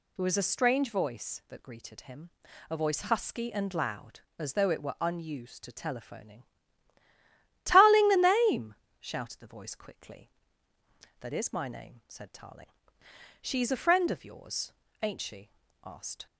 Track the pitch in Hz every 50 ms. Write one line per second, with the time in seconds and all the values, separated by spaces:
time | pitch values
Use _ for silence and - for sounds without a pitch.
0 | _ _ _ - 185 185 165 202 190 - - - 254 240 254 277 285 240 - 196
1 | 165 131 120 110 - - - - _ _ 127 123 - - 120 117 - - 107 -
2 | - - 127 139 165 175 _ _ _ - - - - - 165 151 156 151 156 -
3 | - 190 226 - - - - - 233 240 226 208 196 196 185 170 135 113 104 101
4 | 98 104 - - _ _ _ - 160 139 - 208 196 190 165 - 147 143 - _
5 | 165 170 175 170 165 160 151 127 120 120 - - - - - - - 165 131 117
6 | - - 113 107 107 107 104 113 123 _ _ _ _ _ _ _ _ _ _ _
7 | _ _ _ _ _ _ _ _ _ _ _ _ _ - - 370 427 427 427 427
8 | 415 403 403 359 359 359 392 453 480 440 277 156 113 107 104 _ _ _ _ _
9 | - - - 139 120 113 - _ 120 113 - 110 95 - - _ - - - _
10 | - - 104 90 - _ _ _ _ _ _ _ _ _ _ _ _ _ _ _
11 | - _ _ _ - 120 131 180 233 - - 180 143 127 120 117 113 113 120 117
12 | _ _ - - 107 98 - - - 98 - - - _ _ _ _ _ _ _
13 | _ - - - - - - _ - - - 254 247 226 269 - - 339 349 370
14 | 359 330 190 - - 104 - - 95 - - - - - _ _ _ _ _ _
15 | - 214 180 - - - 110 98 101 _ _ _ _ _ _ _ - 95 90 -
16 | - - - _ - _ _